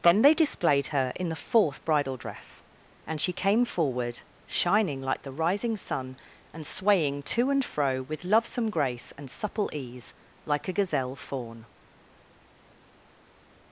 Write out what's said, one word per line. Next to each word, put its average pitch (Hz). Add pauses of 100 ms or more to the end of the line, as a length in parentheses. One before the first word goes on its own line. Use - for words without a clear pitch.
Then 180
they 285
displayed 143
her 131
in 180
the 160
fourth 170
bridal 143
dress - (420)
and 156
she 180
came 214
forward 123 (240)
shining 175
like 135
the 139
rising 190
sun 131 (360)
and 160
swaying 156
to 254
and 277
fro 135
with 147
lovesome 220
grace 135
and 139
supple -
ease 127 (300)
like 143
a 185
gazelle 143
fawn. 117 (2000)